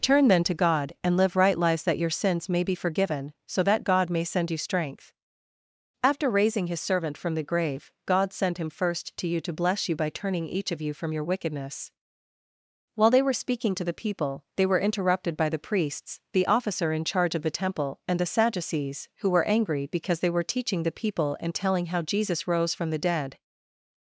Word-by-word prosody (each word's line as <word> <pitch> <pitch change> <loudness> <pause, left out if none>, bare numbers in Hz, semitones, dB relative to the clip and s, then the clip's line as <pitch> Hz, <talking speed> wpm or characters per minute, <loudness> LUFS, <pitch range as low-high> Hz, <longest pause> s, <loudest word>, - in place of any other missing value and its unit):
Turn 275 0 +6
then 175 -3 +6
to 180 - +1
God 160 -3 +2
and 180 0 +3
live 190 0 +3
right 185 0 +5
lives 165 -2 +2
that - - +1
your 170 -1 +1
sins 175 +1 0
may 175 0 +2
be 185 - -1
forgiven, 155 -5 -2
so 185 - 0
that 205 +4 +3
God 185 -3 +3
may 170 -1 0
send 170 0 -1
you 165 - -2
strength. 160 -4 -4 0.9
After 280 +1 +3
raising 210 -2 +2
his 170 -2 -4
Servant 165 -6 -1
from 170 -2 -3
the 160 - -2
grave, 155 -3 -2 0.2
God 190 +1 +2
sent 180 -2 -1
him 160 -3 -4
first 175 +1 -3
to 175 - -3
you 170 0 0
to 170 - -5
bless 180 +4 0
you 165 - 0
by 155 -1 -1
turning 180 -1 -3
each 190 +2 -3
of 165 -2 -4
you 150 -1 -3
from 155 +1 -5
your 155 -1 -2
wickedness." 150 -5 -4 1.0
While 220 0 +5
they 255 +1 +7
were 270 -1 +2
speaking 240 -3 -1
to 180 -1 -4
the 170 - -1
people, 150 -10 -4
they 190 - +4
were 190 -1 +3
interrupted 185 -5 0
by 160 - +2
the 160 +1 -2
priests, 155 -3 -3
the 185 -1 +3
officer 195 -9 +1
in 160 0 -2
charge 175 -1 +1
of 165 - -1
the 160 - 0
Temple, 155 -4 -3
and 180 -1 0
the 180 - +2
Sadducees, 165 -10 -1
who 200 - +1
were 175 -3 +3
angry 180 -11 +1
because 170 +2 -2
they 175 - +2
were 175 0 +1
teaching 215 -3 -1
the 165 - 0
people 160 -10 -2
and 170 0 -4
telling 190 -2 0
how 175 +1 -1
Jesus 185 0 -1
rose 170 -1 +2
from 170 -2 -3
the 155 -1 -2
dead. 150 -5 -1
175 Hz, 210 wpm, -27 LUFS, 160-190 Hz, 1.0 s, they